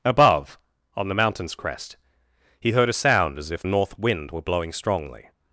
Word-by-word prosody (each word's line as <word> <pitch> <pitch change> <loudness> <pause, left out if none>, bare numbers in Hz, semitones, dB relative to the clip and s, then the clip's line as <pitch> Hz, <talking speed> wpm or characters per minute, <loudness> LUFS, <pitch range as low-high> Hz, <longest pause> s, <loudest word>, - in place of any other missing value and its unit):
Above, - - +5 0.4
on 100 -1 -4
the 95 - -3
mountain's 100 -6 0
crest, - - -8 0.6
he 115 - 0
heard 120 0 +4
a - - 0
sound 75 -8 +3
as 75 +2 -10
if 85 - -7
north 100 +1 -1
wind 100 -10 -2
were 85 -1 -9
blowing 85 0 -3
strongly. 80 -7 -5
95 Hz, 175 wpm, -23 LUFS, 80-105 Hz, 0.6 s, Above